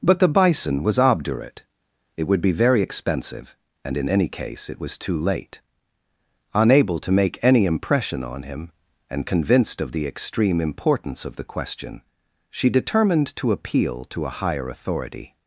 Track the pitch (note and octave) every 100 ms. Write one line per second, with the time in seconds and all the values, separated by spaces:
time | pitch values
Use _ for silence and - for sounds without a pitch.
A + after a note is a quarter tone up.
0 | C#3 F3+ F3 D3 F#3 D#3+ D2+ C#2 E2 G2+
1 | C3 G2 D2 B1 A1+ - _ _ _ _
2 | _ - D#2+ F#2+ F#2 E2 A#2+ B2 F#2 -
3 | - D2 - A1+ A#1+ _ _ _ C2+ C2+
4 | C2+ G2 E2+ - A#1 A1+ - - D2+ -
5 | - E2 F2+ E2 - - _ _ _ _
6 | _ _ _ _ _ G2+ A2+ C#3 G2+ E2
7 | - F#2+ G2 - B2+ B2+ F#2+ E2 - C#3
8 | - C#2+ B1 C2 C2+ C#2+ E2 _ _ _
9 | _ C#2+ C2+ F2 D2 B2+ A2 - C#2+ D#2
10 | D2 - - - G#2 E2+ D#2+ D2 D#3 D3
11 | D2 C2 C#2 A#1+ - - C#2 - A#1+ A1
12 | _ _ _ _ _ - B2+ B2+ - A3
13 | G#3 E3 C#3+ - B2 G2+ - C#3 D#2+ B1
14 | B1+ E2+ C#2 - F#2 D2 B1+ C2 - D#2+
15 | B1+ - A1 _